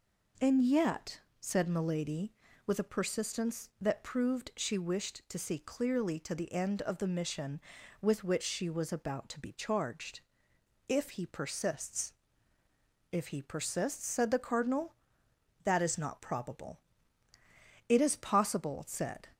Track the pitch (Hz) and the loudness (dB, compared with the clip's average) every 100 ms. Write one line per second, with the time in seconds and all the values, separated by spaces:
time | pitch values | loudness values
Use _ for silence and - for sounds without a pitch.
0 | _ _ _ _ 262 262 247 285 302 - | _ _ _ _ 4 6 6 6 4 0
1 | - - _ _ - 190 175 165 160 156 | -8 -16 _ _ 0 2 2 2 2 0
2 | 147 156 208 _ - - - 202 190 - | 0 -2 -4 _ -20 -8 -2 -2 0 -2
3 | 185 - 214 - 226 226 - _ 202 - | -2 -2 -4 -2 -2 -2 -14 _ 0 0
4 | - 254 247 254 - - - 202 170 190 | -2 0 0 0 -6 -8 -2 -2 0 -2
5 | - - _ 170 - 160 - - 240 254 | -2 -10 _ -8 -4 -6 -6 -2 0 2
6 | 202 160 - 165 170 175 185 202 - 180 | 0 -2 -4 -4 -2 0 0 0 -2 -2
7 | 190 175 170 - 139 147 - - - - | -2 0 -2 -4 -6 -6 -10 -20 -20 0
8 | 202 214 180 180 - - 175 160 160 160 | 2 2 2 0 0 -2 -2 -2 -2 -2
9 | 147 135 - - 117 - - 214 135 - | -4 -6 -8 -12 -12 -8 0 0 0 -6
10 | - - _ _ _ _ _ _ - 269 | -12 -14 _ _ _ _ _ _ 0 0
11 | - - 175 - 139 - 196 147 - - | 0 -6 -6 -4 -6 -2 -2 -2 -6 -6
12 | - _ _ _ _ _ _ _ _ _ | -6 _ _ _ _ _ _ _ _ _
13 | _ 175 - 143 - 160 - - 240 - | _ -6 -4 -8 -6 -6 -2 0 0 -2
14 | - - 233 247 - 233 240 269 330 _ | -4 0 2 2 2 2 2 0 -2 _
15 | _ _ _ _ _ _ - 180 170 - | _ _ _ _ _ _ 2 4 4 0
16 | 147 - - 123 123 - - - _ _ | -4 -6 -4 -4 -4 -10 -12 -14 _ _
17 | _ _ _ - _ - - - _ 240 | _ _ _ -20 _ -20 -20 -20 _ 6
18 | 294 - - 202 208 196 156 156 - - | 6 2 4 4 4 0 -2 -6 -8 -4
19 | 147 - - | -4 -6 -14